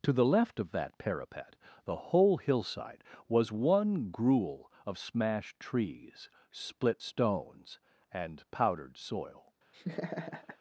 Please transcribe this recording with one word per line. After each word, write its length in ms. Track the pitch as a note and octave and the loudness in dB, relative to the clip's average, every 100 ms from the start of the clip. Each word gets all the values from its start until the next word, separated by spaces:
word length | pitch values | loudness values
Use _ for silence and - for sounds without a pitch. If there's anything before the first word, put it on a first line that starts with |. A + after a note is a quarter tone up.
To 100 | - | 4
the 120 | B2+ | 4
left 340 | B2 G3 A3+ - | 6 6 2 -2
of 120 | F#2+ | -4
that 260 | F#2 C#2+ _ | -2 -4 _
parapet 580 | - E2 B1+ C2 - - - - | -4 -4 -6 -12 -14 -20 -20 -14
the 120 | - E2+ | -8 -8
whole 400 | - F3 G3 E3+ | 0 4 6 4
hillside 640 | - B2+ - - A2+ A#2 - - - | 2 0 0 -10 -12 -14 -20 -20 0
was 240 | A#2 A2 | 2 2
one 580 | A2 C3+ G3 G#3 F#3+ G#2 | 0 2 4 2 -2 -4
gruel 640 | E2+ A#2+ C3+ F2 C#2 - - | 0 4 4 2 -6 -16 -12
of 140 | - F#2 | -10 -10
smashed 640 | - A#2 A2 G#2+ - - | -6 -2 0 -2 -6 -16
trees, 680 | - B2 G2+ - - - - _ _ | -2 0 0 -4 -18 -20 -20 _ _
split 540 | - - - A#2+ A2+ | -16 -14 0 0 2
stones, 800 | - - A#2 F#2 A1+ - - - _ _ _ | -6 0 2 2 -4 -20 -20 -20 _ _ _
and 340 | F#2 E2+ D2+ - | -8 -8 -10 -14
powdered 440 | - A2+ E2+ C2+ C2 | 0 0 0 -8 -16
soil. 580 | - G#2 C#2 - _ _ _ - F#3 - - - - - - - | -8 -6 -6 -14 _ _ _ -12 -8 -8 -6 -8 -10 -14 -16 -20